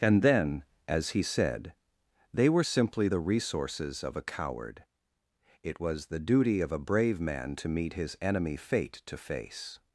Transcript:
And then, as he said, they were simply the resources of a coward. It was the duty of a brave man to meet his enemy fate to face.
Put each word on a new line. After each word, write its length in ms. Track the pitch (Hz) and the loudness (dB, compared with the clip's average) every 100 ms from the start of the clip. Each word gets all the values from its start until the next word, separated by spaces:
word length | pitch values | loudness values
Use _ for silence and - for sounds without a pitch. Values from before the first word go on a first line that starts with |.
And 220 | 113 101 | 8 8
then, 400 | 131 127 76 73 - _ - | 8 6 2 -4 -8 _ -2
as 240 | 80 80 | -2 0
he 100 | 101 | -2
said, 520 | 90 - 82 57 85 - _ _ _ _ _ | -2 0 0 -2 -10 -18 _ _ _ _ _
they 160 | - 135 | 2 4
were 140 | 165 | 4
simply 480 | 160 - 113 - 101 | 2 2 2 2 0
the 140 | 92 | 2
resources 840 | 82 117 - 80 67 - 76 67 | 2 0 0 -4 -4 -6 -8 -6
of 120 | 69 73 | -8 -8
a 60 | |
coward. 640 | - - 73 60 57 53 - _ _ _ _ _ _ _ | -8 -6 -6 -6 -10 -14 -20 _ _ _ _ _ _ _
It 160 | 82 - | -8 -4
was 280 | 85 78 - | -4 -4 -6
the 120 | 82 | -6
duty 400 | 80 131 120 101 | 2 4 4 2
of 120 | 78 | 0
a 60 | 78 | -4
brave 420 | 71 104 117 92 | 0 2 2 0
man 360 | 82 69 65 71 | -2 -4 -6 -6
to 120 | 82 | -2
meet 260 | 82 85 | -2 -2
his 240 | - 78 - | -4 -6 -4
enemy 380 | 95 98 82 73 | -2 0 0 -4
fate 440 | - 120 71 - - | -2 -2 -2 -10 -14
to 100 | - | -14
face. 640 | - 69 53 - - - _ | -8 -8 -8 -14 -14 -16 _